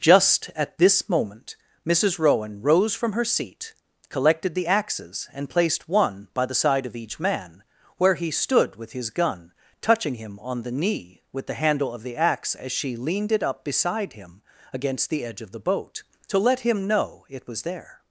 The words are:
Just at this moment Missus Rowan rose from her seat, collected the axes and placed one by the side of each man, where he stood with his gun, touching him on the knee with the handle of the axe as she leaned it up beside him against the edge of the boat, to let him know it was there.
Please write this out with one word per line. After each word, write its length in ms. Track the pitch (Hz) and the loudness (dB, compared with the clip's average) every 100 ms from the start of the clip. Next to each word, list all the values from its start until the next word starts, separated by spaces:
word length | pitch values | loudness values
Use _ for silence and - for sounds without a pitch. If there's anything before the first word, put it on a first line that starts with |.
Just 480 | 156 190 - - - | 8 8 8 0 -2
at 240 | - 147 - | -6 -6 4
this 280 | 175 - - | 6 6 0
moment 480 | 170 107 107 - - _ _ | -2 -2 -8 -20 -20 _ _
Missus 320 | 156 170 208 175 | -2 0 0 2
Rowan 460 | 156 120 107 104 | 4 4 0 -2
rose 320 | 123 165 214 | 4 4 4
from 160 | - 226 | 0 -2
her 120 | 202 | -2
seat, 520 | 233 - 107 - - _ _ _ _ | -2 -2 -4 -10 -16 _ _ _ _
collected 460 | 139 139 156 156 | 2 4 4 -2
the 100 | 160 | -2
axes 640 | 175 202 208 - 87 95 - | 0 -2 -2 -8 -8 -12 -12
and 180 | 135 143 | -10 -2
placed 380 | 175 170 - - | 2 2 0 0
one 400 | 196 147 98 104 | 2 2 -2 -8
by 140 | - 123 | -2 -2
the 80 | |
side 320 | 127 151 139 123 | 2 2 2 -2
of 80 | |
each 240 | 117 113 - | -10 -12 -4
man, 420 | 180 143 90 82 _ _ _ _ | -2 -2 -8 -20 _ _ _ _
where 160 | 185 | 2
he 160 | 156 165 | 2 -2
stood 460 | - - 254 123 98 | -2 2 4 2 -4
with 160 | 113 | -10
his 180 | 127 110 | -8 -6
gun, 400 | - 170 90 85 _ _ _ | -2 -2 -2 -14 _ _ _
touching 360 | - 226 151 | 2 2 2
him 240 | 117 110 101 | -6 -8 -10
on 220 | 123 123 | -6 -6
the 80 | 117 | -4
knee 500 | 127 185 170 90 95 _ | -2 -2 -2 -8 -20 _
with 140 | 131 | -8
the 80 | 135 | -6
handle 400 | 113 156 147 131 | -2 0 2 -2
of 80 | 117 | -4
the 160 | 120 120 | -8 0
axe 380 | 165 139 - | 0 0 -6
as 160 | - 123 | -8 -6
she 240 | - 139 | -4 -4
leaned 360 | 117 131 196 208 | -4 -2 -2 0
it 120 | 220 | 0
up 200 | 156 - | 0 -4
beside 500 | - 131 180 214 196 | -4 -2 -2 -2 -6
him 280 | - 87 90 _ _ - | -8 -16 -20 _ _ -10
against 380 | 135 135 131 - | -4 -4 -2 -2
the 120 | 151 | -4
edge 180 | 117 107 | -4 -8
of 100 | 107 | -10
the 80 | 107 | -6
boat, 420 | 170 190 85 - _ _ - | -2 -2 -4 -16 _ _ -2
to 100 | 196 | 2
let 220 | 220 254 | 2 2
him 260 | 233 208 196 | 0 0 0
know 380 | 208 101 82 _ | 0 0 -6 _
it 180 | 135 - | -12 -10
was 140 | 110 | -8
there. 380 | 165 180 - - _ | -6 -8 -12 -20 _